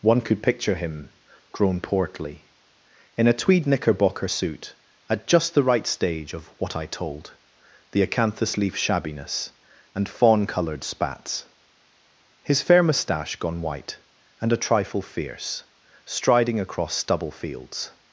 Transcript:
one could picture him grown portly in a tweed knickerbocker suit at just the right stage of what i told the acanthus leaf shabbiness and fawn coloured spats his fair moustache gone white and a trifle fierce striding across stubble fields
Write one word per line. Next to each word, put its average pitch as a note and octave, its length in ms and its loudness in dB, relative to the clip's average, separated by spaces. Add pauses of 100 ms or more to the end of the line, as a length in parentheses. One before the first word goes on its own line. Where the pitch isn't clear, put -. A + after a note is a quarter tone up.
one A2+ 200 6
could G#2+ 220 0
picture A#2 320 0
him D#2+ 360 -8 (400)
grown F#2 280 0
portly D#2+ 720 -4 (640)
in A#2 120 4
a A#2+ 60 6
tweed E3+ 340 4
knickerbocker G2+ 600 2
suit - 500 -6 (340)
at A2 180 -2
just - 280 4
the C#3+ 80 6
right B2 240 2
stage D#2+ 460 -4
of D#2+ 240 -12
what F#2 200 -6
i D#2+ 80 -4
told D#2 500 -10 (560)
the G2+ 160 2
acanthus A2 500 0
leaf G2+ 200 0
shabbiness D#2+ 760 -4 (420)
and G2+ 140 -2
fawn G#2+ 400 4
coloured D#2+ 380 -4
spats - 600 -8 (960)
his - 200 0
fair F3 200 6
moustache F2 520 -2
gone E2+ 260 -4
white D2+ 380 -8 (400)
and A2+ 140 0
a A2+ 100 0
trifle G#2 380 0
fierce - 640 -10 (400)
striding A#2+ 560 2
across F2+ 340 -4
stubble D#2+ 360 -2
fields - 600 -10 (220)